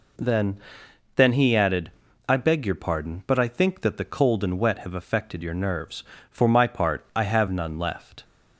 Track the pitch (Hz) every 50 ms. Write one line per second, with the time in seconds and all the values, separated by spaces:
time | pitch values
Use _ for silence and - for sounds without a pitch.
0 | _ _ _ - - 123 117 110 104 101 98 101 - - - - - - - _
1 | _ _ _ - 131 127 120 139 139 123 117 107 101 95 92 90 82 - _ _
2 | _ _ _ _ _ - 131 131 - 156 165 156 123 104 90 - - 90 82 78
3 | 76 80 82 92 - - 131 123 123 120 - - 185 190 185 - - 107 - -
4 | 95 - - - 143 127 113 101 101 92 90 92 113 113 101 - - 90 90 90
5 | - _ - 107 - - - 85 82 85 82 90 98 98 90 80 80 - - -
6 | - - - - - _ _ - 123 117 117 120 123 113 - - 90 80 76 67
7 | _ _ _ 110 107 95 113 113 107 92 92 90 82 80 78 80 85 82 - -
8 | - - - - - _ _ _ _ _ _